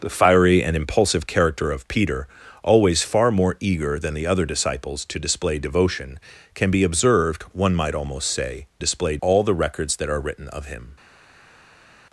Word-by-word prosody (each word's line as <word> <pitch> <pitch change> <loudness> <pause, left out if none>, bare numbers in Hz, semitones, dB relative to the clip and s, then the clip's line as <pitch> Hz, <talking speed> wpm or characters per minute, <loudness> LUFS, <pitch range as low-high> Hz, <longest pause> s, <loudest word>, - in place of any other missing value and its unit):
The - - -7
fiery 90 0 +6
and 80 0 -2
impulsive 75 -2 +1
character 80 -2 0
of - - -7
Peter, 70 +3 -2 0.4
always 95 -7 +5
far 115 +3 +2
more 90 -4 +1
eager 80 -8 -2
than 75 -2 -6
the 75 +1 -5
other 95 -1 0
disciples - - -3
to - - -8
display 75 - -2
devotion, 75 -3 -2 0.4
can 95 - 0
be 95 0 +2
observed, 85 -3 +2
one 95 0 +1
might 75 -3 -2
almost 70 -2 -4
say, - - -5
display 75 - -2
all 95 +5 +3
the 105 - +1
records 80 -3 -2
that - - -5
are 75 0 -2
written - - -9
of 75 0 -12
him. - - -14
85 Hz, 170 wpm, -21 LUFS, 75-95 Hz, 0.4 s, fiery